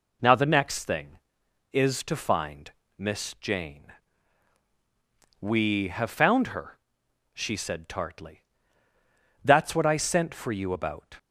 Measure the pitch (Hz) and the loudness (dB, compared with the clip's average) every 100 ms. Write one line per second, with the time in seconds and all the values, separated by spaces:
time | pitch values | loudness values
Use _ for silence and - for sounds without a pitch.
0 | _ _ 123 123 143 151 - - - 82 | _ _ 6 6 6 2 0 -8 -4 -6
1 | 71 - _ _ _ _ _ 135 135 127 | -6 -20 _ _ _ _ _ 0 0 0
2 | - 151 - 90 76 71 71 _ _ - | -6 -6 0 0 0 -10 -20 _ _ -6
3 | 101 104 - - - 98 80 71 - - | -6 -4 -8 -10 -4 -4 -4 -14 -20 -20
4 | _ _ _ _ _ _ _ _ _ _ | _ _ _ _ _ _ _ _ _ _
5 | _ _ _ _ 101 113 107 104 95 101 | _ _ _ _ -2 2 2 0 -2 -4
6 | 113 - 160 254 247 85 76 - _ _ | -6 4 4 6 0 -6 -12 -20 _ _
7 | _ _ _ - - 104 - 85 78 - | _ _ _ -10 -6 -6 -6 -8 -8 -8
8 | 82 - 78 80 _ _ _ _ _ _ | -8 -10 -18 -18 _ _ _ _ _ _
9 | _ _ _ _ - 143 - 165 156 156 | _ _ _ _ 6 6 6 0 2 0
10 | - 175 165 - 127 101 95 90 78 76 | 0 0 0 -6 -6 -4 -2 -2 -4 -6
11 | _ - _ | _ -20 _